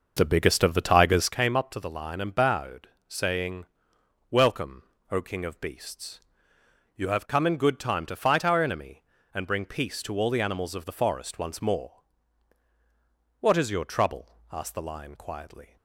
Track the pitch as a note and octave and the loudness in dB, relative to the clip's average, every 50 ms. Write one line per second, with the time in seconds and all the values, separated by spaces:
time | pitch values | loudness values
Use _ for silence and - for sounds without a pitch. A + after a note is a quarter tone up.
0 | _ _ _ - F#2 D#2 F2 E2 - E2 - - - F2 E2 F2+ - - F#2 F2 | _ _ _ 2 2 4 4 4 4 4 4 6 2 4 4 0 2 6 8 8
1 | F2 E2+ F#2 F2 - - - - B2 A#2+ A#2+ C3 - - - A2+ F#2 E2+ D#2+ D#2 | 8 8 6 2 2 0 -2 0 0 0 0 -2 -4 -4 -12 -10 -10 -10 -10 -10
2 | D#2 D#2+ E2 F#2 G2+ G2+ F#2+ - B2+ C3+ A2+ D#2+ C2+ C2 B1+ C2 - _ _ _ | -10 -10 -8 -6 -8 -4 0 2 2 2 2 -2 -4 -10 -14 -16 -20 _ _ _
3 | _ _ - - - F#2 F#2 F2+ F2+ F2+ F#2 F2+ F2 _ _ _ _ _ _ _ | _ _ -6 -2 -2 0 0 0 -2 -4 -6 -10 -14 _ _ _ _ _ _ _
4 | _ _ _ _ _ _ A#2+ A#2+ C3 A#2+ - - E2+ C#2 C2 C2 _ _ _ _ | _ _ _ _ _ _ 4 6 6 6 4 0 -8 -8 -10 -20 _ _ _ _
5 | _ _ G2 F#2+ F2+ - G#2 F#2 F2 E2+ D#2 _ - E2 C2+ - - - - _ | _ _ -4 -4 -2 -2 -6 -6 -6 -6 -6 _ -10 -10 -10 -10 -16 -16 -14 _
6 | - - - - _ _ _ _ _ _ _ _ _ _ _ _ _ _ _ - | -14 -16 -16 -18 _ _ _ _ _ _ _ _ _ _ _ _ _ _ _ -6
7 | F#2+ F#2 G#2 G#2 - - - C#3+ D#3 E3+ E3+ C#3 C#3 C#3+ C3+ - - B2 G#2 E2+ | -2 -2 -2 -2 -2 0 0 2 2 2 0 4 2 2 2 2 -2 -2 -2 -2
8 | E2 - F#2 - - B2+ C#3+ D#3+ F3 F3 F3 E3+ E3 C#3 F#2 D#2 C#2 C2+ - _ | -2 -6 -10 0 2 2 2 4 2 2 2 2 0 0 -2 -6 -8 -14 -18 _
9 | _ _ _ _ _ _ _ G2 F#2+ F2+ G2+ G2 G2 _ - - C3 G2 - - | _ _ _ _ _ _ _ -8 -4 -2 -2 -4 -4 _ -6 -6 -6 -4 -6 -10
10 | - - G#2 G2 G#2+ A#2+ B2+ B2 G#2+ G2+ G2 F#2 F2+ F2 F#2 F#2+ E2+ - - - | -8 -6 -2 -2 0 0 0 0 0 -2 -2 -4 -4 -6 -6 -8 -10 -10 -4 0
11 | B2 A2 D#2 C2 B1+ - - - E2+ E2+ E2 - A2 G#2+ G2+ D2 B1 - - _ | 0 0 0 -2 -8 -12 -10 -8 -8 -8 -8 -4 -2 -2 -2 -2 -4 -12 -18 _
12 | _ _ _ _ _ _ _ _ _ _ _ _ _ _ _ _ _ _ _ _ | _ _ _ _ _ _ _ _ _ _ _ _ _ _ _ _ _ _ _ _
13 | _ _ _ _ _ _ _ _ - A3 F#3 E3+ D3 A2 G#2 F2+ D#2 - - - | _ _ _ _ _ _ _ _ 4 4 4 4 2 0 -2 -4 -4 -2 0 2
14 | G#2+ F#2+ - C2 - _ _ _ _ _ - D#2+ D#2 - - F2+ D#2+ D#2+ D#2 D2+ | 2 2 0 -6 -14 _ _ _ _ _ -10 -10 -10 -8 -8 -8 -8 -8 -10 -10
15 | C#2+ C#2+ C#2+ - - - D#2+ D2 D2 - - - C#2+ _ _ _ | -12 -16 -18 -14 -12 -10 -10 -10 -12 -14 -18 -20 -20 _ _ _